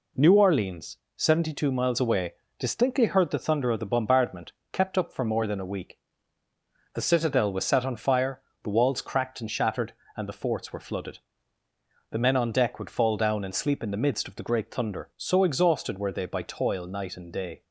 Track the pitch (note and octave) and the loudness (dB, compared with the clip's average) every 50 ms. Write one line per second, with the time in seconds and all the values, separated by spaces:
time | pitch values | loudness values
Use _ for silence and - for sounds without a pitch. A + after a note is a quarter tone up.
0 | _ _ _ - C#3+ E3 G3 G#3 G#3 F#3+ E3 B2 G2+ F#2+ F2+ E2 - - - _ | _ _ _ 4 6 8 8 8 6 6 4 2 0 -2 -6 -8 -12 -14 -16 _
1 | _ _ _ - - - D#3 E3 E3 D#3+ C#3+ - D3+ C#3+ C3 B2+ B2+ B2+ A#2+ - | _ _ _ -4 2 2 2 2 2 -2 -2 0 0 0 2 2 0 0 2 0
2 | C3 A2+ A2 F#2+ F2+ E2+ - _ _ _ _ _ - - - - A#3+ C4 B3+ C#4 | 2 2 2 0 0 -2 -6 _ _ _ _ _ -6 -6 0 0 0 0 2 0
3 | A#3+ F3+ - G3 F3+ C#3+ - C#3+ - - D#3 D3 B2+ B2 A2+ G2+ G#2+ G2+ A#2 A#2+ | 0 4 4 2 2 2 0 -2 0 0 0 2 2 0 0 0 0 0 0 0
4 | A2 G#2+ B2+ C3 B2 A#2 - F2 E2+ - _ _ _ _ - - F#3 F#3 - - | 2 4 4 4 2 0 -4 -12 -14 -16 _ _ _ _ -2 -2 0 0 0 -2
5 | - - - - B2 A2 G#2+ A2+ A2+ G#2 G#2 G2 F#2+ F#2 G2+ G2 F2 _ - _ | -2 -2 -4 -4 -2 0 0 0 0 0 -2 -4 -4 -4 -4 -6 -6 _ -16 _
6 | _ _ _ _ _ _ _ _ _ _ _ _ _ _ _ _ _ _ _ A2+ | _ _ _ _ _ _ _ _ _ _ _ _ _ _ _ _ _ _ _ -6
7 | - - E3+ D#3+ D#3+ D3+ B2 C3 G#2+ G2+ F#2+ F#2+ - - C#3+ C3 A#2 C3 B2 - | 0 2 2 2 2 2 2 2 0 2 0 -2 0 2 0 0 0 -2 -6 -2
8 | - C#3 C3 B2+ C3 C3+ C3 _ _ _ _ _ - G#2+ G2+ A2+ A#2+ C3 C3+ - | 0 2 2 2 2 -2 -6 _ _ _ _ _ -6 0 2 2 2 2 0 -2
9 | - - - C#3 B2+ - _ - A#2 G#2+ - - - G#2+ - - A2+ A2 - _ | -8 -2 -2 -2 -2 -2 _ -10 -8 -6 -2 0 0 0 0 -2 -6 -6 -8 _
10 | _ - _ - G#2 G2 - - - B2+ A2+ G2 - - - - - - A2 F#2+ | _ -14 _ -8 -6 -6 -6 -6 -2 -2 -2 -2 -4 -8 -10 -10 -6 -4 -6 -4
11 | E2 - - - _ _ _ _ _ _ _ _ _ _ _ _ _ _ _ _ | -4 -6 -12 -14 _ _ _ _ _ _ _ _ _ _ _ _ _ _ _ _
12 | _ _ - A#2+ A#2 B2+ C3+ C3 A#2+ A#2 G#2+ C3 B2 A2+ - - G#2 - - - | _ _ -4 0 2 2 2 2 0 0 2 2 2 0 0 -8 -10 -6 0 0
13 | A#2 A2+ A2 G2 A2 G#2+ G#2+ G#2 G2 F#2+ F#2+ - - D3 C#3 - - G#2 G2 G#2 | 2 2 2 2 0 0 0 0 -2 -4 -4 -2 0 0 -2 0 -2 -4 -2 0
14 | B2+ C#3+ - - - - - - G2+ - A#2+ A2+ G#2 _ - - A#2 A2 F#2+ F2 | 0 0 0 -2 -8 -8 -8 -10 -2 0 0 0 0 _ -4 -4 -2 -2 -4 -6
15 | D2+ _ _ _ - - - F#3+ F#3+ F3 C3+ C3+ F3+ F3 D#3 - - - G2+ F2+ | -8 _ _ _ -2 2 2 4 4 2 2 2 2 2 2 2 -2 -6 -4 -2
16 | G2+ G2 F#2 G2+ F#2 F2+ - F#2 F#2 - - - C3 A#2 G2+ F#2 F2+ F2+ F#2+ G2+ | -2 -2 -2 -2 -6 -4 -4 -6 -6 -6 -6 -2 -2 -2 0 -2 -4 -6 -6 -6
17 | G2 F#2 - F2+ F2+ F2 F2 G2 F#2 F2 E2 - _ _ | -6 -6 -8 -10 -12 -8 -6 -6 -6 -6 -8 -12 _ _